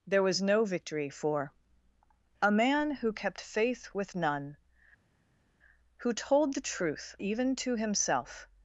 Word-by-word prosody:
There 195 +1 +4
was 190 -1 +3
no 205 +3 +4
victory 155 -6 -4
for 145 -1 -2 0.9
a 200 - +6
man 270 +8 +4
who 245 -6 -2
kept 195 -3 -4
faith 230 +2 -2
with 195 -1 -5
none, 145 -4 -2 1.4
who 240 -1 -1
told 280 +5 +3
the 290 - -4
truth 160 -6 -3
even 255 +6 0
to 250 -1 -1
himself. 215 -2 0
205 Hz, 130 wpm, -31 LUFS, 175-245 Hz, 1.4 s, a